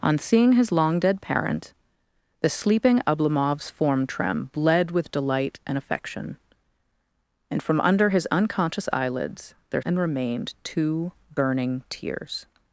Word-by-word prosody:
On 155 Hz, -, +3 dB
seeing 230 Hz, -, +5 dB
his 245 Hz, -3 st, +4 dB
long 160 Hz, 0 st, +3 dB
dead 190 Hz, +2 st, +2 dB
parent, -, -, -2 dB, 0.7 s
the -, -, +3 dB
sleeping 240 Hz, +3 st, +3 dB
Oblomov's 150 Hz, -1 st, +1 dB
form 135 Hz, -3 st, +1 dB
trem 95 Hz, +2 st, -3 dB
bled 165 Hz, +3 st, +3 dB
with 170 Hz, -3 st, -1 dB
delight 135 Hz, -1 st, -2 dB
and 140 Hz, -, -2 dB
affection, 140 Hz, -, -6 dB, 1.1 s
and -, -, -2 dB
from 155 Hz, -1 st, +1 dB
under 195 Hz, +4 st, +5 dB
his 185 Hz, -3 st, +2 dB
unconscious 190 Hz, 0 st, 0 dB
eyelids 130 Hz, 0 st, -3 dB, 0.2 s
there -, -, -1 dB
and 175 Hz, -, 0 dB
remained 130 Hz, -9 st, -2 dB
two 160 Hz, +2 st, -2 dB, 0.2 s
burning 130 Hz, -2 st, -1 dB
tears. -, -, -7 dB
155 Hz, 130 wpm, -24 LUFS, 140-185 Hz, 1.1 s, seeing